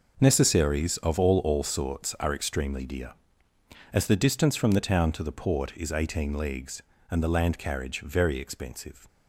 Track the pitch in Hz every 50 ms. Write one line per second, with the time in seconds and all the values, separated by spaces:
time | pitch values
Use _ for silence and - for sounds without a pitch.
0 | _ _ _ - 131 135 - - 143 - - 90 76 73 71 73 80 87 - -
1 | - 82 78 - 92 92 95 92 - 78 73 73 71 - - 82 69 65 67 -
2 | - - - - 78 76 73 71 - - - 82 71 69 69 65 65 64 69 65
3 | 64 58 - _ _ _ _ _ _ _ _ _ _ _ - - - - - 104
4 | - - 110 92 131 139 - - - 143 - - - 110 98 98 - - 98 87
5 | 85 80 80 - 78 76 67 - - 95 85 67 67 67 - - 85 71 76 78
6 | 78 76 - 82 73 73 73 73 76 73 67 65 65 - - - - _ _ _
7 | _ - 87 85 80 82 85 85 85 87 80 - - 80 71 67 65 65 - -
8 | - 69 71 90 87 82 69 64 69 - - - 71 64 64 - - 73 67 -
9 | - - _ _ _